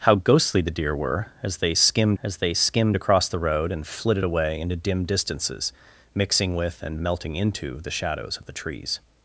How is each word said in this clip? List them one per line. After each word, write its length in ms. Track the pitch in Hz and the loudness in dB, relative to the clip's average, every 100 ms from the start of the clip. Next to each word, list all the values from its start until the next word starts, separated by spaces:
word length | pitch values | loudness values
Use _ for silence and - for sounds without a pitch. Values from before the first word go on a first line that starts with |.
How 100 | - | 6
ghostly 460 | 104 92 151 - 98 | 6 6 4 4 0
the 100 | 82 | 0
deer 240 | 80 76 | -2 -2
were, 320 | 71 67 80 107 - | -2 -2 -2 -4 -6
as 140 | 104 - | -6 -2
they 180 | 87 | 0
skimmed 420 | 80 - - 107 101 | 2 2 4 2 2
as 140 | 107 92 | -2 -2
they 180 | 87 | -2
skimmed 400 | 82 - 117 110 | 0 0 2 2
across 340 | 98 - 95 - | 2 4 4 4
the 120 | 90 | -2
road 320 | 82 78 85 | 0 0 0
and 120 | 87 | -4
flitted 400 | 76 - 117 98 | -8 -4 0 2
away 380 | 92 82 78 78 | 2 0 0 -2
into 160 | 87 87 | -4 -2
dim 300 | 98 92 87 | -2 -2 0
distances, 680 | 98 - 76 - 58 - - - - _ | -2 -2 -6 -6 -6 -8 -10 -20 -20 _
mixing 400 | 101 98 - 95 | -2 0 0 0
with 280 | 87 87 - | 0 -2 -4
and 180 | 80 78 | -8 -4
melting 340 | 87 87 82 78 | -2 -2 -4 -2
into 440 | 107 - 71 65 | -2 -2 -8 -8
the 100 | - | -8
shadows 460 | - 85 76 - - | -6 -4 -6 -8 -12
of 100 | - | -12
the 60 | |
trees. 480 | - 82 65 - - _ _ | -10 -8 -8 -8 -10 _ _